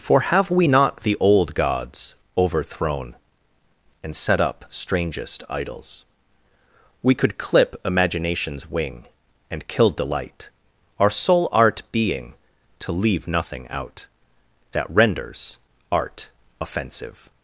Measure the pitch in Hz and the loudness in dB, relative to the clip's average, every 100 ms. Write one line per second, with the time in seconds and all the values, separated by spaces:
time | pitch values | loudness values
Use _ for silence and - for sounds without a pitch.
0 | - 139 - 180 190 180 165 135 139 - | 4 2 4 0 2 2 4 4 2 0
1 | - 101 98 101 82 80 73 64 62 - | -2 2 4 6 4 0 0 -2 -6 -10
2 | - - _ - 92 80 71 - 80 71 | -12 -16 _ 0 2 0 -4 -4 -4 -2
3 | 62 - _ _ _ _ _ _ _ _ | -6 -14 _ _ _ _ _ _ _ _
4 | 85 78 - 90 80 - - - - 90 | -8 -4 0 2 2 -2 -12 -10 -2 -2
5 | 85 76 60 - - 71 73 - - - | -2 -6 -8 -10 -8 -8 -8 -10 -14 -16
6 | _ _ _ _ _ _ _ _ _ _ | _ _ _ _ _ _ _ _ _ _
7 | 123 131 117 - - 165 113 - 95 92 | 0 2 0 -2 2 4 4 -2 -2 2
8 | 90 87 85 87 - 71 78 80 73 60 | 2 0 -2 -4 -6 -8 -6 -4 -4 -8
9 | - _ _ _ _ 80 - - 113 - | -20 _ _ _ _ -10 -6 2 2 2
10 | 69 73 64 _ - _ _ _ _ _ | -4 -4 -6 _ -20 _ _ _ _ _
11 | 104 - - 175 175 110 113 - - 117 | 0 2 2 2 4 4 4 2 -6 -2
12 | 107 69 60 - _ _ _ _ - 87 | -2 -4 -8 -20 _ _ _ _ -4 0
13 | 110 87 - 87 - 85 62 67 65 - | 0 0 0 -4 -4 -10 -8 -8 -8 -14
14 | - _ _ _ _ _ _ 80 - 87 | -20 _ _ _ _ _ _ -6 0 4
15 | 113 76 58 - - - _ _ _ 87 | 4 2 -6 -10 -10 -12 _ _ _ -2
16 | - - - _ _ _ - - 67 - | -2 -10 -16 _ _ _ -8 -6 -6 -8
17 | 60 - - _ | -8 -14 -20 _